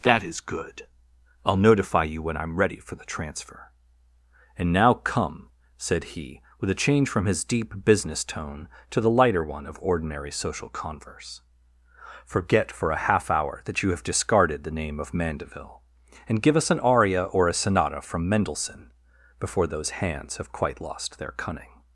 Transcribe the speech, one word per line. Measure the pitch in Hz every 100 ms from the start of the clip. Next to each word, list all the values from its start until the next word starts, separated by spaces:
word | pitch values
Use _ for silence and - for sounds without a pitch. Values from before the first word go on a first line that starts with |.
"That | 123 117
is | 95 80
good, | - 104 - - - _ _ _ _ _
I'll | - 98
notify | 107 104 92 90
you | 78 80
when | 80 78
I'm | 82
ready | 82 95 -
for | -
the | -
transfer. | - - 78 - - - - _ _ _ _ _ _ _ _ -
And | 87
now | 90 117
come," | 120 - - 82 76 - _ _ _
said | - 82 -
he, | - 65 - _ _
with | 95
a |
change | 95 - 143 135
from | 113
his | 98 90
deep | - 120 110 98
business | 110 104 82 73
tone | - - 73 71 87 - _
to | 123
the | 113
lighter | 117 127 92
one | 78 73 71
of | 76
ordinary | 92 87 80 73 71
social | - 82 - -
converse, | - 82 73 - - - - _ _ _ _ _ - - -
"forget | - 98 87 110 -
for | - 85
a | 78
half | - 98 -
hour | 80 71 -
that | - 101
you | 101
have | 85
discarded | - - - 107 85 73
the | 80 80
name | 78 73
of | 73
Mandeville, | 87 82 73 - 73 - - _ _ _ - -
and | 110
give | 147 156
us | -
an | 165
aria | 123 123 101 92
or | 92 95 87
a |
sonata | - 104 95 73 71
from | - 87 87
Mendelssohn | 107 85 73 - - - _ _ _ _ _
before | - - 80
those | 78 78 -
hands | 95 71 - -
have | -
quite | - 82 -
lost | 78 - - -
their | -
cunning." | - - 80 - - _